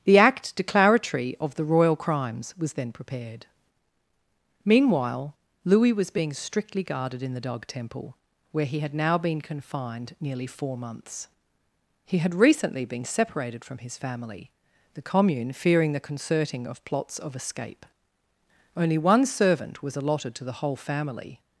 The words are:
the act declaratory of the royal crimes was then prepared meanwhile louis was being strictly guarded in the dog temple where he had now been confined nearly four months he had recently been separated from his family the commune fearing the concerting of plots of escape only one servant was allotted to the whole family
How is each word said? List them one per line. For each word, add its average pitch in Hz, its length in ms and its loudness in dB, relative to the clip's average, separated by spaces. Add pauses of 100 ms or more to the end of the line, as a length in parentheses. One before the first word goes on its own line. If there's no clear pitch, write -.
the 196 140 8
act 233 380 4
declaratory 190 840 2
of 147 160 -6
the 160 100 -2
royal 165 300 6
crimes 123 600 -4
was 160 160 -4
then 120 180 -6
prepared 117 540 -12 (1200)
meanwhile 147 680 2 (280)
louis 226 300 6
was 202 160 0
being 156 240 -2
strictly - 480 -6
guarded 131 400 -6
in 131 120 -6
the 123 80 -6
dog 120 260 -8
temple 127 500 -12 (340)
where 156 140 0
he 143 140 -4
had 147 160 -6
now 160 220 2
been 165 240 -2
confined 123 760 -10
nearly 131 280 -6
four 131 300 -8
months 117 500 -12 (800)
he - 120 -2
had 175 160 0
recently 196 500 4
been 120 220 -8
separated 123 580 -4
from 127 140 -14
his 120 200 -14
family 117 540 -10 (440)
the 151 60 -12
commune 139 520 2
fearing 165 380 4
the 143 80 -2
concerting 143 640 -4
of - 180 -12
plots - 360 -6
of 147 160 -10
escape - 500 -12 (880)
only 165 220 0
one 196 280 6
servant - 580 0
was 143 120 -8
allotted 143 400 -4
to - 80 -12
the 127 100 -8
whole 143 220 -4
family 143 680 -8 (200)